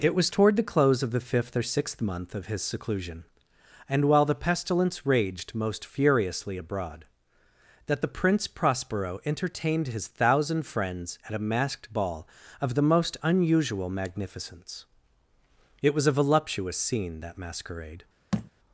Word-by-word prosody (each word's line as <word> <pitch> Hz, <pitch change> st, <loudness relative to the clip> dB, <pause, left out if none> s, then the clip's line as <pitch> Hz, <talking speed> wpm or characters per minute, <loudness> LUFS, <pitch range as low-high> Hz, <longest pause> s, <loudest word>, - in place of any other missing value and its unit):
It 155 Hz, +3 st, +3 dB
was 180 Hz, -3 st, +3 dB
toward 205 Hz, +1 st, +6 dB
the 230 Hz, -, +3 dB
close 140 Hz, -, +4 dB
of 125 Hz, -, -2 dB
the 125 Hz, -, +1 dB
fifth 120 Hz, 0 st, -2 dB
or 120 Hz, -, +2 dB
sixth 125 Hz, +4 st, -2 dB
month 90 Hz, -5 st, -4 dB
of 100 Hz, -4 st, -7 dB
his 105 Hz, -4 st, -4 dB
seclusion, 90 Hz, -7 st, -5 dB, 0.6 s
and 140 Hz, +1 st, +2 dB
while 145 Hz, 0 st, +7 dB
the 150 Hz, -, +2 dB
pestilence 175 Hz, +1 st, 0 dB
raged 100 Hz, -10 st, +1 dB
most 110 Hz, -2 st, -4 dB
furiously 105 Hz, -, +1 dB
abroad, 85 Hz, -3 st, -7 dB, 0.8 s
that 145 Hz, -2 st, -1 dB
the -, -, -3 dB
Prince 200 Hz, +3 st, +2 dB
Prospero 110 Hz, -, -1 dB
entertained 160 Hz, -1 st, -2 dB
his 110 Hz, -5 st, -5 dB
thousand 150 Hz, +5 st, +2 dB
friends 90 Hz, -2 st, -4 dB
at 110 Hz, -, -8 dB
a 110 Hz, -, -4 dB
masked 115 Hz, +2 st, -2 dB
ball 90 Hz, -8 st, -3 dB, 0.3 s
of 135 Hz, -3 st, -2 dB
the 145 Hz, -, +2 dB
most 165 Hz, +3 st, +4 dB
unusual 160 Hz, -, +2 dB
magnificence. 95 Hz, +1 st, -8 dB, 1.0 s
It 145 Hz, +1 st, +4 dB
was 150 Hz, -1 st, +1 dB
a 150 Hz, -, +7 dB
voluptuous 140 Hz, -, +2 dB
scene, 90 Hz, -10 st, -2 dB
that 85 Hz, +2 st, -13 dB
masquerade. 85 Hz, -2 st, -10 dB
120 Hz, 145 wpm, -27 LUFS, 95-150 Hz, 1.0 s, while